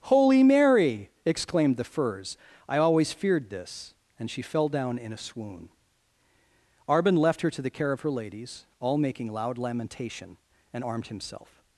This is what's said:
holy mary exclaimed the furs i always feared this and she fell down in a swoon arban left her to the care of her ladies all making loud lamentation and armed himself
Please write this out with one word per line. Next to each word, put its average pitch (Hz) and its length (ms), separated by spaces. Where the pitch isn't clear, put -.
holy 262 380
mary 254 680
exclaimed 156 520
the 120 60
furs 104 540
i 139 100
always 160 360
feared 160 380
this - 420
and 113 100
she - 140
fell 151 260
down 127 300
in 113 120
a 110 60
swoon 95 520
arban 175 300
left 156 240
her 170 80
to 147 120
the 131 100
care 143 200
of 135 100
her 156 100
ladies 113 560
all 131 200
making 127 320
loud 113 260
lamentation 120 800
and 123 120
armed 117 260
himself - 560